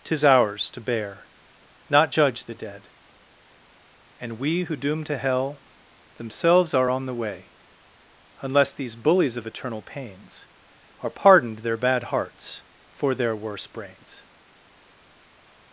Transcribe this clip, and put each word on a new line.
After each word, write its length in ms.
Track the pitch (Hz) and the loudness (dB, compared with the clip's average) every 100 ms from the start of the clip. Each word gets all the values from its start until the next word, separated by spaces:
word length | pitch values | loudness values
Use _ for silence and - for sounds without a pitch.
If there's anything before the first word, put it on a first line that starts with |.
'Tis 220 | - 151 | -2 2
ours 440 | 143 131 107 104 - | 6 6 4 -2 -8
to 120 | - | -6
bear, 480 | 113 117 104 98 - - - _ - - - | -4 -4 -4 -12 -20 -20 -20 _ -20 -20 2
not 220 | 147 160 | 4 4
judge 360 | - 143 117 | 2 2 0
the 100 | - | -10
dead; 340 | 113 107 101 - _ _ _ - _ _ - - - - - _ - | -10 -12 -12 -20 _ _ _ -20 _ _ -20 -20 -20 -20 -20 _ -12
and 180 | 120 113 | -10 -4
we 260 | 143 175 | -2 -2
Who 120 | 170 143 | -2 -4
doom 260 | 143 156 | -2 -2
to 120 | 156 135 | -4 -2
Hell, 440 | 131 127 135 147 - - - - - | 0 0 -2 -6 -20 -20 -20 -20 -20
themselves 580 | - 117 - 165 180 165 | -14 -10 -2 4 4 4
are 180 | 139 127 | 2 2
on 160 | 127 131 | 0 -4
the 100 | 120 | -4
way, 380 | 110 92 - - - - - _ - - - - | -6 -8 -16 -20 -20 -20 -20 _ -20 -20 -20 -12
Unless 320 | 135 139 139 | 0 2 2
these 220 | - 127 113 | -2 -8 0
bullies 420 | 127 185 147 120 | 2 4 2 -2
of 100 | 110 | -8
eternal 340 | - 127 113 | -10 -8 -10
pains 640 | - 143 123 92 - - - - - - - - | -10 -12 -12 -16 -16 -16 -16 -20 -20 -20 -20 -10
Are 100 | 120 | -10
pardoned 500 | - 196 185 123 110 | 4 8 8 6 -6
their 180 | 113 113 | -4 -2
bad 260 | 127 127 | 0 0
hearts 580 | 117 131 90 - - - - _ - | -2 -4 -4 -8 -10 -10 -14 _ -20
for 240 | - 139 123 | -4 -2 0
their 200 | 117 110 | -2 -2
worse 300 | 107 101 - | -6 -8 -10
brains. 600 | 117 98 101 - - - - _ - - - - - - - _ - _ _ - | -10 -14 -16 -16 -18 -18 -20 _ -20 -20 -20 -20 -20 -20 -20 _ -20 _ _ -20